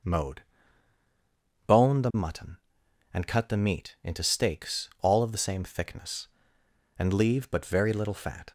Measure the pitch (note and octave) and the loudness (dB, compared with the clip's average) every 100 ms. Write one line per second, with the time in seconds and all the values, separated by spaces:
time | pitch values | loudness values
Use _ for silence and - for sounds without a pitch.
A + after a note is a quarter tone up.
0 | F#2 E2+ C#2 - _ _ _ _ _ _ | 0 -2 -2 -8 _ _ _ _ _ _
1 | _ _ _ _ _ _ - G#2+ C3 C#3+ | _ _ _ _ _ _ 6 8 8 4
2 | B2 G#2+ D#2+ - - F2 _ _ _ _ | 0 0 -4 -6 -14 -16 _ _ _ _
3 | _ F2+ F2 A#2 - G#2 G2+ F2+ - - | _ -6 0 0 0 0 0 0 -8 -12
4 | - E2 - - A2+ D2+ - - - _ | -10 -4 -2 0 0 -2 -8 -8 -10 _
5 | F#2 G3+ A#2 A2 - F#2+ F2+ - E2+ E2 | 4 4 2 -2 -4 -4 -6 -6 -8 -8
6 | - - - _ _ _ _ _ _ - | -12 -12 -12 _ _ _ _ _ _ -2
7 | F#2+ G2 A2 B2+ - E2+ - F#2 G#2+ G#2 | 0 2 2 0 -2 -6 0 0 0 -2
8 | G#2 G2+ - - - | -4 -6 -8 -10 -16